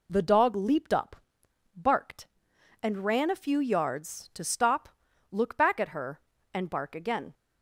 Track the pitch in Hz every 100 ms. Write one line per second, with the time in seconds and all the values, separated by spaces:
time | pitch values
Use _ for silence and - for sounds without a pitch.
0 | _ 185 170 208 247 202 202 302 - 175
1 | - - _ _ _ _ _ 180 247 269
2 | - - - _ _ _ _ _ 220 196
3 | 196 233 311 381 285 285 269 185 147 135
4 | 156 - - - 165 - 240 269 - _
5 | _ _ _ 196 240 - 208 - 175 156
6 | 127 151 _ _ _ 185 180 156 143 160
7 | 175 220 151 _ _ _